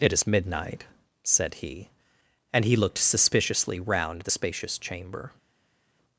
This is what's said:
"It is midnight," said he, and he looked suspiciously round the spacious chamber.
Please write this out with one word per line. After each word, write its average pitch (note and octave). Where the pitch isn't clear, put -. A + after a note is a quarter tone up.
"It A#2+
is G2
midnight," F2+
said -
he, E2
and A#2
he A#2+
looked G#2
suspiciously -
round E2+
the E2
spacious -
chamber. F#2